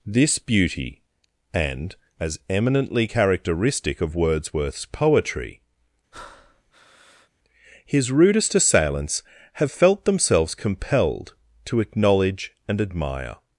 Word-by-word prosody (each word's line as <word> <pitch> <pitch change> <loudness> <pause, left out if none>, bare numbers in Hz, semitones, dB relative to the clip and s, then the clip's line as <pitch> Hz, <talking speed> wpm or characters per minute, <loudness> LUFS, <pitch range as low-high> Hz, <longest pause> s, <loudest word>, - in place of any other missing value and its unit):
This 125 +9 +3
beauty, 85 - -1 0.5
and 75 +2 -4 0.2
as 80 -1 -5
eminently 120 +3 0
characteristic 95 - -1
of 80 0 -3
Wordsworth's 80 -3 -2
poetry, 150 - -1 2.2
his 135 -3 0
rudest 200 +9 +5
assailants 75 - +3 0.3
have 150 -2 -1
felt 195 +3 +4
themselves 185 - +2
compelled 100 -4 -2 0.3
to 115 - -1
acknowledge 100 -3 +1 0.2
and 105 +1 -2
admire. 70 -10 -6
100 Hz, 90 wpm, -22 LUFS, 80-130 Hz, 2.2 s, rudest